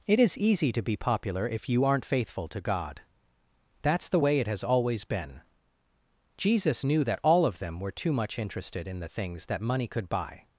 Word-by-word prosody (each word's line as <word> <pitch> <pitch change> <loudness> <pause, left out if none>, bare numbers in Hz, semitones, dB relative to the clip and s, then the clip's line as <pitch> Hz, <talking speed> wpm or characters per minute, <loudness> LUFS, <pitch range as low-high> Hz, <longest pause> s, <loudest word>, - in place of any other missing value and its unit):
It 210 +3 +5
is 240 -7 +6
easy 200 - +4
to 115 - -2
be 110 -2 -2
popular 110 -3 -1
if 115 0 -6
you 125 +2 +3
aren't 140 -1 +2
faithful 125 -5 -2
to - - -8
God. - - -4 0.8
That's 160 +5 +1
the 180 - +4
way 145 -2 +4
it 120 - -1
has 105 -3 -3
always 120 -3 +1
been." 70 0 -6 0.9
Jesus 190 - +2
knew 145 +2 +2
that 115 - -2
all 165 +2 +6
of 95 - -1
them 85 -3 -7
were 100 +1 -5
too 165 - -2
much 115 -2 -2
interested 95 -4 -5
in 95 -1 -7
the 85 -2 -8
things 90 -4 -5
that 105 -2 -4
money 125 +2 -1
could 110 -5 -6
buy. - - -5
120 Hz, 205 wpm, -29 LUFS, 100-145 Hz, 0.9 s, is